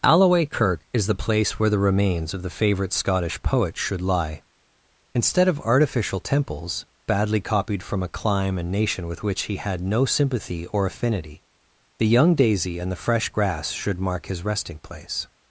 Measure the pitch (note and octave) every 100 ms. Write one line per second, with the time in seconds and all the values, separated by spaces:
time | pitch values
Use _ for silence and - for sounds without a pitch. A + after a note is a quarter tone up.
0 | - E3+ F#3 F3 D#3 - G#2 F2 _ A#2
1 | G2 G2+ - G#2+ G#2+ - G#2+ G2+ G2 G2
2 | G2+ F2 E2 F#2+ F2+ - G#2+ F#2+ F#2+ -
3 | - F#2 E2+ - - C3 F2+ - - F2+
4 | F#2 F2+ D#2+ D#2 _ _ _ _ _ _
5 | _ B2 - - F#3 D3 A2 C3 D3 B2
6 | - F#2+ - C#3+ C#3+ D2+ E2+ - - _
7 | - G2+ G#2 A2 - G#2+ - G2+ - G2
8 | F#2 - A2 G2 F#2+ F#2 F2 G2 G#2+ -
9 | E2+ E2+ G#2 F#2 - G2+ G2+ F#2 F#2 G#2+
10 | C3 - C#3 B2 - E2+ E2+ G#2 F#2+ -
11 | A#2+ G2+ D2+ D2+ _ _ _ _ _ _
12 | A2 A#2 D#3+ D3+ A#2+ G2+ F#2 F2 F2+ F2+
13 | - A#2 - - G2+ D#2 D2 - G#2 F2+
14 | F#2+ F2+ - F2+ F#2+ G#2+ - D#2 - E2
15 | - - - _ _